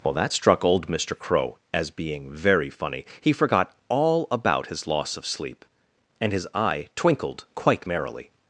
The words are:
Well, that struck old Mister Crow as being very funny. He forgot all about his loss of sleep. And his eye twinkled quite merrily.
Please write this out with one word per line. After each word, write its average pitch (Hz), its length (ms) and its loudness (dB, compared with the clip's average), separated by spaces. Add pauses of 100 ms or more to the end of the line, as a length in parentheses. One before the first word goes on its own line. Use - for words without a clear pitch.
Well, 73 120 0
that 98 180 0
struck - 320 6
old 90 240 4
Mister - 260 -4
Crow 69 440 -2 (160)
as 80 160 -2
being 73 420 -8
very 80 380 2
funny. 67 340 -8 (160)
He 156 120 2
forgot 110 400 2 (180)
all 160 420 2
about 104 360 0
his - 200 -10
loss 76 300 -2
of - 100 -12
sleep. - 400 -8 (540)
And 107 120 0
his 87 220 -4
eye 85 420 -2
twinkled - 500 -2 (100)
quite - 320 0
merrily. 104 460 -6 (180)